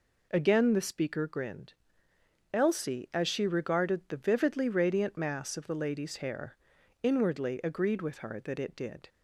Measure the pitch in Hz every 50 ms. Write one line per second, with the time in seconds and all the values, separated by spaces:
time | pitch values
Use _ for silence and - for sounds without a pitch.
0 | _ _ _ _ _ _ - 175 147 196 208 220 240 240 220 190 - - - -
1 | 160 151 - 156 156 151 - 143 131 117 95 - 131 - _ _ _ _ _ _
2 | _ _ _ _ _ _ _ _ _ _ - 220 269 320 330 - - - 131 123
3 | - _ - 170 175 - - - 208 196 170 170 165 - 165 170 180 175 190 180
4 | - _ 156 139 - 196 214 240 - 294 - 269 262 247 202 185 175 180 180 196
5 | 208 196 - 165 160 151 143 139 139 - - 165 147 - 160 156 151 147 147 139
6 | 147 151 - - - 131 120 - - 143 - _ _ _ _ _ _ _ _ _
7 | - 247 269 262 226 180 147 139 135 123 127 127 - 165 156 - 185 202 220 196
8 | 175 151 143 - - 110 113 104 - - 135 139 135 - - - 131 110 104 -
9 | - - _ _